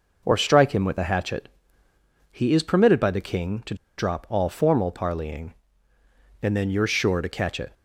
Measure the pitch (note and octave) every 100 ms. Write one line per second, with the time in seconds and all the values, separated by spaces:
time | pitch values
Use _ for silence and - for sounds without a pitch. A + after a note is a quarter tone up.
0 | _ _ - A#2 - C#3+ C#3 G#2 F#2+ F2+
1 | F2 F#2 - - - _ _ _ _ _
2 | _ _ _ - B2 D#3+ - F3+ A3+ C#3+
3 | G2+ F#2+ - F2+ F2 G#2+ - G#2 _ -
4 | G2 F2 - G#2 F2+ - D#3 C#3+ F2+ -
5 | F2+ E2 D#2 D2+ E2 - _ _ _ _
6 | _ _ _ - G#2 G2+ G2 G2 A2 -
7 | G#2 F2+ F2+ - F2 - C2 _